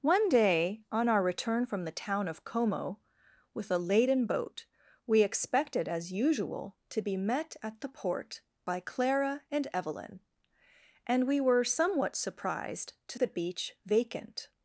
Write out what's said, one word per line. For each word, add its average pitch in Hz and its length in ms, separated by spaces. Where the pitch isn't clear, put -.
One 381 280
day, 202 640
on 233 160
our 220 140
return 226 460
from 185 180
the 160 60
town 202 360
of 160 160
Como, 196 560
with 226 160
a 180 80
laden 233 480
boat, - 400
we 220 160
expected 208 680
as 170 240
usual 208 640
to 208 140
be 196 120
met 226 460
at 220 200
the 277 60
port - 540
by 180 140
Clara 269 640
and 285 200
Evelyn, - 480
and 254 220
we 285 120
were 247 240
somewhat 320 520
surprised - 760
to - 100
the 254 120
beach - 480
vacant. - 640